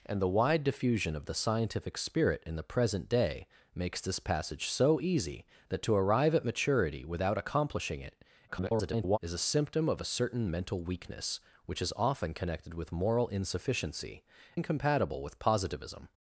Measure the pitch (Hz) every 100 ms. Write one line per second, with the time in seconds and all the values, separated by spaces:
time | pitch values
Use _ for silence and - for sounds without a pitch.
0 | - 101 92 98 127 165 139 - 127 113
1 | 87 76 69 85 - 110 110 - - -
2 | - 160 131 76 - 80 - 123 117 98
3 | - 120 92 67 - _ _ 87 90 -
4 | 95 - - 82 - 76 - - 135 156
5 | 170 170 85 65 - - _ 95 - 104
6 | 95 110 156 160 120 - - 135 82 67
7 | 73 85 92 104 - 147 147 104 - 69
8 | 76 _ - _ _ - 92 - 87 117
9 | 90 107 87 85 - 147 147 160 160 101
10 | 90 - - 123 107 82 92 95 85 90
11 | - - - - _ _ - - 90 -
12 | 117 139 82 82 87 80 - 82 82 85
13 | 98 117 120 98 92 90 - 123 82 -
14 | 57 52 _ - - - 165 156 147 143
15 | 85 65 71 - 117 110 92 71 - -
16 | - _